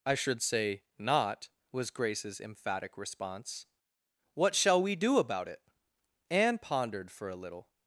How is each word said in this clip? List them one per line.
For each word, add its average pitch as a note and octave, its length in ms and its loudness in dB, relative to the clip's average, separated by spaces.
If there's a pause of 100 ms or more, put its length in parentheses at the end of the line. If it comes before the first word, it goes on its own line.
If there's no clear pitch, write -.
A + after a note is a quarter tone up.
"I C#3 100 4
should B2+ 260 0
say G#2 420 0 (140)
not," A2 520 0 (220)
was B2+ 200 -4
Grace's G#2+ 480 -4
emphatic G2+ 580 -6
response. G2 680 -10 (680)
"What F3+ 220 2
shall F#3 260 6
we G3 140 0
do A3+ 240 4
about G2 300 -2
it?" - 140 -12 (680)
Anne A3 280 2
pondered A2 520 -4
for G2+ 200 -8
a F#2 60 -8
little. F2+ 340 -12 (180)